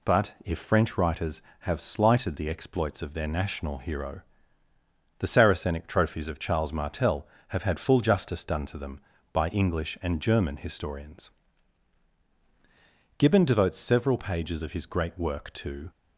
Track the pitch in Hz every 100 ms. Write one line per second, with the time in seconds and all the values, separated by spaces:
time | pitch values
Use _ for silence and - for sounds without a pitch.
0 | - 90 104 - - 85 - 110 113 -
1 | 85 80 80 78 - _ - 85 - -
2 | 107 120 - 73 78 80 - 92 78 -
3 | 73 78 78 82 98 - 78 69 76 71
4 | 69 78 _ _ _ _ _ _ _ _
5 | _ _ - 127 110 92 92 82 - 98
6 | 82 82 78 76 - 82 80 80 73 -
7 | 123 73 - _ _ 92 101 82 - 131
8 | 107 101 - 87 - 78 71 76 69 71
9 | _ _ _ 82 82 98 95 80 78 -
10 | 87 82 110 113 82 71 78 - 78 71
11 | 76 76 - _ _ _ _ _ _ _
12 | _ _ _ _ _ _ _ _ _ _
13 | _ _ 143 196 156 107 95 - - 120
14 | 135 123 101 87 78 82 78 85 - 90
15 | 85 - 80 71 - - - 71 80 _
16 | _